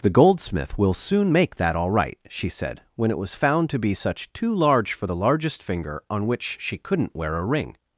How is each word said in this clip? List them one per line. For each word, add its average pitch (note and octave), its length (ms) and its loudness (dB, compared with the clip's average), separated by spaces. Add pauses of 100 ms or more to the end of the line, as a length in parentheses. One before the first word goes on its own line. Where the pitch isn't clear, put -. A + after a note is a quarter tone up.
"The G#2+ 80 4
goldsmith B2 680 4
will F#2+ 160 2
soon G3+ 360 0
make E3 260 2
that E2 180 0
all F2 160 0
right," F#2 260 0 (100)
she - 220 -6
said, C2 320 -8 (140)
when A2+ 160 0
it D#2+ 80 -2
was G2+ 160 -6
found D3+ 340 2
to C#3+ 80 -4
be G#2+ 160 0
such - 400 -4
too A3+ 200 -2
large D3 400 2
for - 120 -6
the F2+ 120 -2
largest D3 460 0
finger D#2 480 -6
on G#2 160 -2
which - 360 -4
she - 160 -6
couldn't - 380 -2
wear D#2+ 200 -2
a E2+ 100 -2
ring. A2 300 -2 (220)